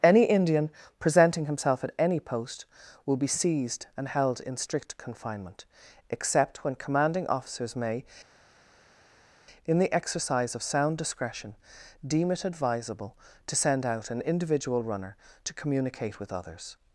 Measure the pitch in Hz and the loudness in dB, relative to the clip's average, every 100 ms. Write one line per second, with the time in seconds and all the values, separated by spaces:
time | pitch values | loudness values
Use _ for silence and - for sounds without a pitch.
0 | 170 214 240 202 175 151 156 - - _ | 10 8 8 4 4 2 0 -6 -20 _
1 | 165 175 170 165 151 147 143 131 - - | 4 6 6 4 -4 -2 0 0 -4 0
2 | 170 170 - 120 117 - - - - - | 0 0 -2 -6 -6 -14 -18 -20 -20 -10
3 | - 135 139 - 180 156 123 - - - | -2 0 0 0 0 0 -2 -6 -10 -10
4 | 135 147 135 123 - 127 - 151 - - | -4 0 0 0 -6 -8 -4 -4 -4 -14
5 | - 117 113 104 92 - - - - - | -12 -8 -8 -8 -10 -14 -20 -20 -20 -20
6 | _ 117 - 151 139 - 151 131 - 139 | _ -6 2 2 2 -2 -6 -6 -2 2
7 | 156 175 170 131 - - 117 123 117 117 | 2 0 -2 -4 -4 -8 -6 -4 -4 -6
8 | - - - _ _ _ _ _ _ _ | -10 -20 -20 _ _ _ _ _ _ _
9 | _ _ _ _ - - - 165 185 190 | _ _ _ _ -20 -12 0 2 4 0
10 | - 175 - 127 123 120 - 143 147 160 | -2 -6 -2 0 0 -4 -2 0 0 0
11 | 160 - 120 - 110 - - - - - | -6 -6 -8 -8 -14 -16 -20 -20 -20 -14
12 | 135 156 175 180 196 170 131 117 113 107 | -2 0 2 0 -4 -2 -2 0 -4 -8
13 | 101 _ - - - - 156 135 127 113 | -10 _ -20 -16 -6 0 2 2 0 -2
14 | - 117 - 170 170 147 131 123 113 101 | -4 -4 0 0 2 0 2 -2 0 -4
15 | 95 - - - - - 151 135 131 - | -6 -14 -20 -14 -12 -6 -2 0 -2 -4
16 | 110 - 101 92 85 82 - - _ | -8 -6 -8 -8 -8 -14 -16 -18 _